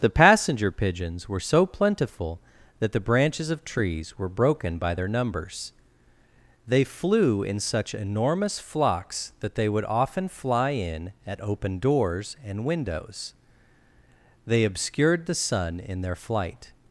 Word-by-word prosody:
The 115 Hz, -, +5 dB
passenger 165 Hz, -, +7 dB
pigeons 90 Hz, 0 st, -4 dB
were 95 Hz, -1 st, -3 dB
so 160 Hz, -, +4 dB
plentiful 145 Hz, -, -1 dB, 0.4 s
that 110 Hz, -2 st, 0 dB
the 120 Hz, -, 0 dB
branches 140 Hz, -, +2 dB
of 160 Hz, -1 st, -4 dB
trees 85 Hz, -, -3 dB
were 95 Hz, -2 st, -4 dB
broken 95 Hz, -, +1 dB
by 85 Hz, 0 st, -1 dB
their 90 Hz, +2 st, -3 dB
numbers. 120 Hz, -1 st, -4 dB, 1.0 s
They 130 Hz, +2 st, +5 dB
flew 135 Hz, -, +2 dB
in 100 Hz, +1 st, -3 dB
such 105 Hz, +1 st, -2 dB
enormous 130 Hz, -, -1 dB
flocks 130 Hz, -, -1 dB
that -, -, -6 dB
they 110 Hz, -2 st, +2 dB
would 105 Hz, +1 st, 0 dB
often 135 Hz, -, -1 dB
fly 130 Hz, -6 st, 0 dB
in 85 Hz, -, -5 dB
at 100 Hz, 0 st, -9 dB
open 100 Hz, -2 st, -4 dB
doors 105 Hz, -5 st, 0 dB
and 100 Hz, +4 st, -6 dB
windows. 145 Hz, -, -4 dB, 1.1 s
They 115 Hz, 0 st, +4 dB
obscured 150 Hz, -, +2 dB
the 175 Hz, -, -2 dB
sun 85 Hz, -, -1 dB
in 90 Hz, -1 st, -8 dB
their 90 Hz, -1 st, -4 dB
flight. 95 Hz, -, -5 dB
110 Hz, 140 wpm, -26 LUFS, 95-145 Hz, 1.1 s, passenger